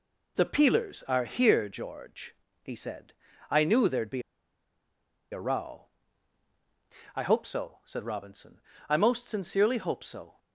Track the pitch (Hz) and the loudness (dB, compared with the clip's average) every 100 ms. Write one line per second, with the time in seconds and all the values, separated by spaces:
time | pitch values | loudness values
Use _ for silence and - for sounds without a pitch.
0 | _ _ _ - 175 - 294 147 85 - | _ _ _ 0 0 4 4 4 0 -8
1 | - 127 117 - 247 135 104 107 95 80 | -2 -2 -2 2 4 4 0 -8 -8 -10
2 | 64 - - _ _ _ - 120 123 87 | -14 -14 -14 _ _ _ -10 -6 -6 -8
3 | - _ _ - - 147 156 240 208 127 | -16 _ _ -20 0 2 4 4 4 2
4 | 110 127 - _ _ _ _ _ _ _ | -2 -6 -8 _ _ _ _ _ _ _
5 | _ _ _ 98 107 127 73 - _ _ | _ _ _ -8 -2 -4 -4 -14 _ _
6 | _ _ _ _ _ _ _ _ _ - | _ _ _ _ _ _ _ _ _ -20
7 | - - 127 240 - 123 87 - - 127 | -12 -8 2 2 2 -6 -6 -12 -10 -8
8 | 110 104 101 - 95 90 _ - - 151 | -6 -6 -8 -14 -14 -20 _ -20 -2 2
9 | 214 240 - 208 180 196 214 254 180 131 | 4 2 -4 -4 -2 2 2 2 -2 -4
10 | - 135 87 _ _ | -6 -10 -14 _ _